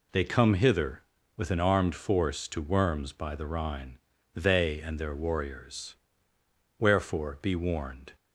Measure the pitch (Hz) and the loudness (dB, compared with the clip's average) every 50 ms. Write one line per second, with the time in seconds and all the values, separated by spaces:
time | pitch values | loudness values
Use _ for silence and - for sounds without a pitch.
0 | _ _ - 98 87 - - 127 117 110 101 87 110 131 107 87 76 67 67 - | _ _ -2 -2 -2 2 4 4 6 6 6 6 4 4 4 4 0 -2 -6 -12
1 | _ _ _ _ _ _ _ - 107 - 98 82 87 92 98 98 92 90 82 - | _ _ _ _ _ _ _ -6 -2 -2 0 2 4 4 4 4 4 2 0 -4
2 | - - 101 90 82 71 69 - - - - 85 76 73 92 95 98 87 78 73 | -2 0 2 2 2 0 -2 -6 -10 -8 -8 -8 -4 0 2 2 2 2 0 -2
3 | 71 71 - - 80 76 73 73 78 73 82 82 80 78 73 69 67 64 64 _ | -6 -8 -8 -8 -8 -8 -6 -8 -8 -6 -4 -4 -4 -4 -6 -6 -10 -14 -16 _
4 | _ _ _ _ _ _ _ 92 82 98 92 90 85 80 76 76 76 80 78 76 | _ _ _ _ _ _ _ 0 2 4 4 4 2 0 -2 -6 -8 -8 -6 -6
5 | 80 76 71 73 80 82 82 76 71 69 67 65 64 - - - - - - _ | -6 -6 -6 -4 -2 -2 -2 -2 -4 -6 -10 -14 -16 -14 -14 -14 -14 -14 -18 _
6 | _ _ _ _ _ _ _ _ _ _ _ _ _ _ _ _ 113 104 104 95 | _ _ _ _ _ _ _ _ _ _ _ _ _ _ _ _ 2 4 4 4
7 | - - - 80 76 73 71 - - 98 92 85 87 87 85 78 71 67 65 67 | 2 -2 -6 -4 -4 -6 -8 -6 -4 -2 -2 0 0 -2 -2 -2 -4 -8 -12 -16
8 | 69 - - _ _ _ | -18 -20 -20 _ _ _